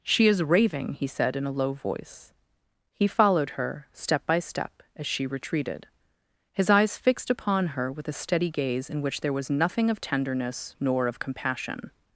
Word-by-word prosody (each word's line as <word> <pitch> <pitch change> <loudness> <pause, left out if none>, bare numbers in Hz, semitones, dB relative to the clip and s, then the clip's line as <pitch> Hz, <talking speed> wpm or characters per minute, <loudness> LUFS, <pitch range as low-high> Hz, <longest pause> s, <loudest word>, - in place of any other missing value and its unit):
"She 225 -2 +6
is 205 -5 +5
raving," 170 -3 +3
he 140 0 -3
said 135 -1 -1
in 135 0 -2
a 140 - -2
low 135 0 -1
voice. 135 - -8 0.6
He 205 - +3
followed 190 -9 +4
her, 145 -1 -5
step 155 -3 -1
by 165 +1 +3
step, 175 - -7
as 150 -2 -6
she 135 - -1
retreated, 135 +2 -4 0.7
his 195 +1 0
eyes 205 +1 +6
fixed 255 0 +1
upon 195 -6 +1
her 130 -4 -3
with 150 +3 -10
a 150 - -3
steady 175 +3 0
gaze 135 -3 -2
in 150 -1 -3
which 140 -1 -2
there 145 -2 0
was 135 -1 -4
nothing 170 +10 +2
of 220 -2 -2
tenderness 130 -2 -3
nor 130 -2 +1
of 120 - -5
compassion. 130 -1 -4
145 Hz, 185 wpm, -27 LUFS, 135-185 Hz, 0.7 s, She